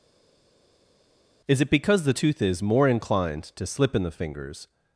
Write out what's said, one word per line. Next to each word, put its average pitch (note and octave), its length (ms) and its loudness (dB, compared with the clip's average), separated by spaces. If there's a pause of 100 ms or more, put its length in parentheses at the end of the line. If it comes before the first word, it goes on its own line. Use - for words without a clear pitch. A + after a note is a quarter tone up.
(1400)
Is C3+ 140 2
it D3 100 2
because F3 340 2
the C#3 100 2
tooth D3 320 0
is F#2 240 0
more B2 260 4
inclined F#2 560 -2 (120)
to F2+ 100 -6
slip - 280 0
in G2+ 80 0
the E2+ 80 -2
fingers C#2+ 580 -10 (260)